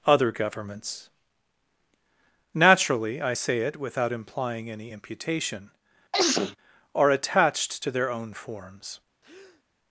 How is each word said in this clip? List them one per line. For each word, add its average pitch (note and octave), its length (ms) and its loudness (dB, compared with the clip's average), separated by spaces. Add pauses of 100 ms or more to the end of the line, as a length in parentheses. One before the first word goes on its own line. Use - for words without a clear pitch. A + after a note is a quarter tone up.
Other C#3 260 6
governments G#2+ 760 -8 (1400)
naturally, D#3 680 4
I B2 140 -2
say B2 260 -2
it C#3+ 180 -2
without B2 360 -4
implying A#2 580 -6
any A2 220 -12
imputation, G#2+ 800 -8 (1200)
are C#3+ 160 6
attached - 720 0
to C#3+ 100 -4
their B2+ 200 -2
own A2+ 240 -8
forms. G2 680 -14 (880)